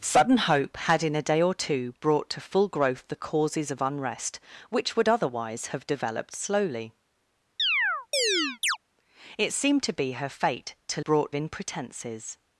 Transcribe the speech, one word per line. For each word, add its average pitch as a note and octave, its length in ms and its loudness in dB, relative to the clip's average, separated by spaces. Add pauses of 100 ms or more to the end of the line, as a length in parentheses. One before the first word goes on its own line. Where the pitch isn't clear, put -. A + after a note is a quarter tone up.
Sudden A#3 340 6
hope D#3 400 2
had D#3+ 260 2
in D3+ 120 0
a D3+ 60 2
day D#3 220 4
or F#3 100 2
two B2+ 460 -2
brought D3+ 320 2
to D3 100 -8
full G3+ 260 2
growth C3+ 400 0
the - 140 -8
causes D3+ 480 0
of C3+ 140 -2
unrest C3+ 560 -4 (320)
which - 240 -2
would A3 120 4
otherwise A#2+ 600 0
have - 180 -6
developed A#2+ 500 -4
slowly. D3+ 580 -2 (2500)
It G#3+ 140 0
seemed C#4+ 320 2
to G#3 80 -2
be C3 200 -2
her C3+ 160 -6
fate - 460 -2 (140)
to - 140 -4
brought D3+ 320 2
in D3+ 140 -2
pretences. - 880 -10 (240)